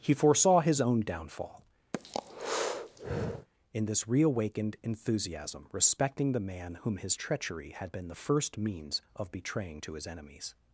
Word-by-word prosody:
He 145 - +4
foresaw 165 +5 +8
his 160 -4 +4
own 120 -3 +3
downfall, 105 - -8 2.1
in 110 -2 -2
this 105 0 +1
reawakened 110 -6 +2
enthusiasm 105 -9 -4
respecting 135 0 +4
the 120 -6 -2
man 90 -2 -10
whom 110 -5 -2
his 95 0 +1
treachery - - -5
had - - -10
been 90 -1 -10
the 85 - -13
first 145 -3 0
means 90 -9 -3
of 105 -4 -7
betraying 90 -4 -7
to 80 - -9
his 75 +1 -8
enemies. 75 -4 -11
110 Hz, 140 wpm, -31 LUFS, 90-135 Hz, 2.1 s, foresaw